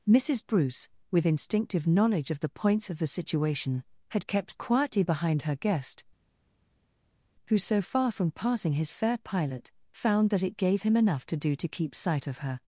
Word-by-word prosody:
Missus 250 +3 +5
Bruce, 150 - 0 0.2
with 175 -2 +3
instinctive 175 +3 +1
knowledge 175 -3 +3
of 150 - -4
the 155 -1 -3
points 210 0 0
of 175 - -6
the 160 - -1
situation, 150 -5 0 0.3
had 210 - -3
kept 200 -2 -3
quietly 245 -4 +1
behind 165 -3 0
her 150 -2 -2
guest, 150 -3 -2 1.4
who 215 - +4
so 205 +1 +3
far 255 +5 0
from 180 -6 -1
passing 215 -3 -1
his 155 +1 -1
fair 230 +2 0
pilot, 150 - -5 0.2
found 215 -2 +2
that 195 -3 +1
it 190 +3 -3
gave 195 +1 +1
him 220 +1 +4
enough 200 - +2
to 165 - -3
do 150 -1 0
to 170 - -2
keep 155 -2 -5
sight 155 -5 0
of 130 - -6
her. 130 -3 -6
180 Hz, 180 wpm, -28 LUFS, 150-215 Hz, 1.4 s, Missus